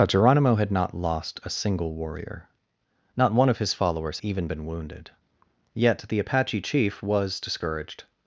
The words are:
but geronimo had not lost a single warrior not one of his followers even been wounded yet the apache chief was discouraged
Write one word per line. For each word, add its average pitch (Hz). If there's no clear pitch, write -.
but 98
geronimo 123
had 104
not 92
lost 82
a 90
single 85
warrior 80
not 120
one 127
of 117
his -
followers 80
even 95
been 78
wounded 78
yet 113
the 107
apache 127
chief 107
was 98
discouraged -